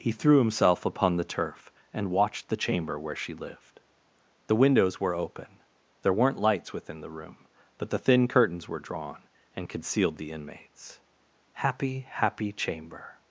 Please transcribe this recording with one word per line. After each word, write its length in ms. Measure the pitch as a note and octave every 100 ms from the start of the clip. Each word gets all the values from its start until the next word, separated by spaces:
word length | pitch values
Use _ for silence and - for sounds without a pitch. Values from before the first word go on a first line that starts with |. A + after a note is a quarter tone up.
He 100 | A#2+
threw 280 | A2 D3 D3
himself 440 | A2+ - F#2+ F2+
upon 340 | F#2+ - F#2 F2
the 60 |
turf, 480 | E2+ - D#2+ - - _ _
and 160 | A#2 G2+
watched 400 | F#2 G#2 - -
the 80 | G#2+
chamber 420 | - F2+ D#2 D2+
where 160 | D#2
she 200 | D2 -
lived. 460 | D#2+ D2+ - _ - _ _ _ _ _ _ -
The 80 |
windows 440 | A2 C#3 B2+ F#2+ -
were 140 | F#2+
open, 480 | F2 E2+ - - - _ _ _ _
there 100 | G2
weren't 280 | F#2+ C3 -
lights 340 | G#2+ G2 -
within 280 | F2 - D#2+
the 100 | D#2+
room, 340 | D#2+ E2 - _ _ _ _
but 140 | G#2+
the 80 | G2+
thin 280 | - B2+ B2
curtains 400 | C3 G#2+ F2 -
were 120 | E2
drawn, 480 | - F2 D2 D2 _ _ _
and 140 | - F2
concealed 480 | E2 - A2 F2+ D2+
the 140 | D#2
inmates. 680 | D#2 D2 D2 - - - - _ _ _ _ _
Happy, 480 | - C#3 - C3+ C3
happy 520 | B2+ - G#2+ - G#2
chamber! 680 | G#2 - D#2+ D#2+ D#2 - - _